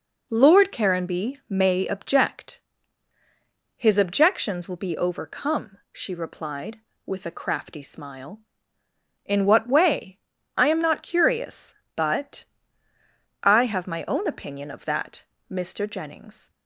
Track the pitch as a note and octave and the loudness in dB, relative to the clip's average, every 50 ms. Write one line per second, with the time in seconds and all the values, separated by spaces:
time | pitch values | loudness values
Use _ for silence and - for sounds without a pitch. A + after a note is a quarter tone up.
0 | _ _ _ _ _ _ A3+ A3+ C4 D4+ F4 G4 G4 G4 - - A3 F#3+ F3+ F#3 | _ _ _ _ _ _ 4 6 8 10 10 8 6 4 0 0 2 2 2 2
1 | F3+ E3+ F3 F3+ G3 B3 C#4+ - _ _ G3 F#3+ F#3+ F#3+ F3+ F3+ F#3+ - G3 F3+ | 0 -2 -2 -2 -2 -4 -6 -8 _ _ 0 2 2 2 2 2 0 -2 -4 -6
2 | - - C4 C#4 G#3+ - - - - - - _ _ _ _ _ _ _ _ _ | -2 2 4 4 4 2 -2 -12 -20 -20 -20 _ _ _ _ _ _ _ _ _
3 | _ _ _ _ _ _ _ _ _ _ _ _ _ _ _ _ - A3 G3 G3+ | _ _ _ _ _ _ _ _ _ _ _ _ _ _ _ _ 2 4 4 4
4 | G3 F3 F#3 - D4+ F#4 - - - - F#3 F3+ F3 - F3+ E3+ - F3+ E3 - | 0 0 2 2 2 2 2 -2 -4 -4 -4 -6 -6 -8 -8 -6 -4 -6 -2 -2
5 | - F3+ F3 - D#3+ - - - - C#4+ D#4+ G3 A#2+ G2 G2 - _ _ _ - | -2 -2 -2 -4 -10 -10 -12 -6 -4 -4 -2 -4 -4 -8 -18 -20 _ _ _ -12
6 | - - F3+ D#3+ E3 D#3 - - E3 D3+ D3 C#3+ D3 G#3 A3+ - _ _ _ _ | -8 -8 -6 -6 -8 -10 -8 -10 -8 -8 -6 -8 -8 -10 -12 -14 _ _ _ _
7 | _ - F#3+ F#3+ - E3+ - - - F#3+ E3 D3 - - - D3+ C#3 - - - | _ -8 -8 -6 -6 -10 -10 -6 -4 -4 -4 -4 -6 -10 -14 -10 -8 -8 -10 -10
8 | D3 C#3+ C3+ C3+ C3 D3 G#3 A3 G#3+ _ _ _ _ _ _ _ _ _ _ _ | -10 -12 -12 -12 -12 -12 -14 -16 _ _ _ _ _ _ _ _ _ _ _ _
9 | _ _ _ _ _ - G3+ G3+ G3 G3 G#3 A3+ A3+ A#3+ B3+ D4+ F4+ E4 G3+ C#3+ | _ _ _ _ _ -2 0 2 4 4 4 4 4 4 4 4 4 4 2 -2
10 | - F#3 - _ _ _ _ _ _ _ _ - A#3+ C#4+ D#4+ E4 D#4+ E4 D#4+ - | -6 -14 -20 _ _ _ _ _ _ _ _ 0 2 2 2 2 2 0 -2 -2
11 | - - - F4 E4+ B3 E3+ C#3+ - - - - - - - _ _ _ _ - | -4 -2 0 2 2 2 2 0 -4 -6 -6 -8 -8 -8 -12 _ _ _ _ -2
12 | D#3 D3+ D#3 B3+ C#4+ _ - - - _ _ _ _ _ _ _ _ _ _ _ | -2 0 0 -2 -4 _ -12 -14 -14 _ _ _ _ _ _ _ _ _ _ _
13 | _ _ _ _ _ _ _ _ - G3 G#3 A#3 B3+ A#3 G#3 F#3 F3+ F#3 E3+ E3+ | _ _ _ _ _ _ _ _ 4 4 6 6 4 2 -2 -4 -4 -4 -6 -6
14 | - - - D#4+ G#4 G4+ - - - D3 C#3 C#3 C#3+ D3 C3 - - - D3 - | -4 -2 -2 -2 -2 -4 -6 -6 -10 -10 -8 -8 -8 -10 -10 -8 -6 -4 -4 -4
15 | - - - - _ _ _ _ _ _ F#3 F#3 F3+ - - - G3+ G#3 - G3 | -4 -8 -12 -14 _ _ _ _ _ _ -4 -4 -4 -4 -4 -6 -6 -6 -6 -8
16 | D#3 C#3+ D3 - - - - - - - _ _ _ | -10 -10 -12 -16 -14 -10 -8 -8 -8 -10 _ _ _